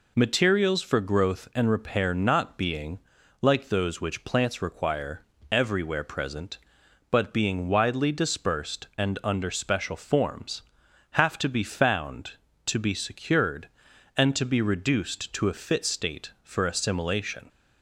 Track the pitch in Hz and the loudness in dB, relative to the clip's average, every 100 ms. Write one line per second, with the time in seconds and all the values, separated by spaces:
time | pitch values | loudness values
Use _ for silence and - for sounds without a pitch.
0 | _ - 117 - 180 202 196 190 - 120 | _ 2 2 4 4 4 4 0 2 0
1 | 98 101 95 92 - 127 117 107 - 104 | 4 4 4 0 -4 0 2 2 0 0
2 | 92 90 101 160 - - 90 78 76 90 | 0 2 2 2 -2 -4 -2 -2 -6 -10
3 | _ _ _ _ 131 139 - 98 90 82 | _ _ _ _ 2 2 0 0 0 -2
4 | 85 - - 123 127 - 87 - 82 76 | -6 -6 -2 0 0 -2 -8 -2 -2 -2
5 | 71 80 _ _ - 113 117 98 80 76 | -6 -10 _ _ -2 0 0 -2 -2 -4
6 | 73 - 69 73 90 - _ _ _ _ | -4 -6 -6 -6 -10 -14 _ _ _ _
7 | _ 120 104 113 104 92 90 101 117 127 | _ 0 2 0 0 0 2 2 2 2
8 | 147 147 165 - 98 78 73 - - - | -2 0 -2 -2 -2 -2 -4 -12 -12 -4
9 | 98 98 104 98 90 - - 98 - - | -2 0 -2 -2 -2 -6 -2 -2 -2 -10
10 | - 143 92 - - - _ _ _ _ | 0 2 2 -6 -12 -12 _ _ _ _
11 | _ - 156 - 143 123 98 - 131 95 | _ 2 2 0 -2 0 -4 2 2 2
12 | 73 62 - - _ _ - 117 107 92 | -4 -12 -14 -20 _ _ -4 -2 -2 -2
13 | - - - 160 95 71 - _ _ - | -8 -12 0 2 2 -4 -16 _ _ -20
14 | _ - 139 135 127 123 107 92 - 123 | _ 2 2 2 0 2 2 2 2 0
15 | 85 - - - 101 - - 160 - - | -2 -8 -10 -2 -2 -2 -2 -2 -2 -4
16 | 85 73 - _ _ - 90 - - 90 | -4 -6 -16 _ _ -2 -2 0 -2 -2
17 | 82 104 101 - - _ _ _ | 0 -2 -4 -10 -16 _ _ _